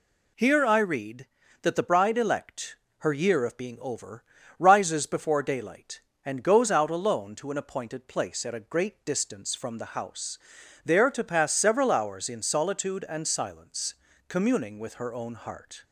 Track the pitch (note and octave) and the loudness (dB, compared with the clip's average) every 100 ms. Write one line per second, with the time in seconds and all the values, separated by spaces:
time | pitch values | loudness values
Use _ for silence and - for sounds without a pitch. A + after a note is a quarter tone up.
0 | _ _ _ - A#3+ D4 B3+ A3 G3+ C#3 | _ _ _ 0 4 4 4 2 2 -2
1 | G#2 B2 - _ _ _ E3+ E3 C#3+ F3 | -4 -16 -20 _ _ _ 0 0 2 4
2 | G3+ A3+ A3 A2+ - - - - _ _ | 4 2 0 0 -2 -14 -14 -14 _ _
3 | D#3 C#3+ F#3+ E3 A#2+ - B2 A#2 C3+ A2+ | -2 2 2 2 0 -4 -12 -10 -10 -10
4 | F#2+ A2+ _ _ - - F3 G3+ F3+ D#3 | -12 -16 _ _ -20 4 8 8 6 -2
5 | C3+ E3 - D3 C#3 C3+ G2+ E2+ _ - | -2 -4 0 0 0 -4 -6 -16 _ -18
6 | _ _ C#3 C3+ D#3+ G#3+ A#3 E3 D3+ E3+ | _ _ -8 -4 4 4 6 2 2 0
7 | G#3 D3 G2+ G#2 C#3 C#3+ - C3+ A#2 B2+ | 0 -2 -4 -12 -8 -8 -6 -8 -8 -12
8 | - F3+ G#2 - A#2+ A2+ G#2+ E3 G3+ _ | -8 -4 -4 -6 -8 -8 -4 -2 -2 _
9 | - C3+ - G2+ F#2+ - B2 A2+ G#2 C3 | -6 -4 -4 -8 -10 -8 -8 -10 -8 -8
10 | F#2+ - - - - - - - - F3 | -8 -10 -12 -12 -18 -20 -20 -12 2 4
11 | C4 - - E3+ D3+ - G#3 A3+ B3+ C#3 | 4 0 -2 0 2 2 2 2 2 2
12 | G#2 F#2+ - A#2 - D3+ F3 F#3+ F#3+ F#3+ | -2 -8 -10 -8 -2 0 0 -2 -6 -6
13 | - D#3 D#3+ - A2 E2 E2 - - - | -8 -6 -4 -4 -6 -10 -14 -8 -8 -10
14 | _ _ _ F3+ G#3+ B3 A2 G#2 A2 - | _ _ _ -2 0 0 -2 -10 -12 -8
15 | A#2+ A#2+ A#2 A2+ - G#2+ - - _ | -8 -6 -10 -10 -12 -12 -16 -20 _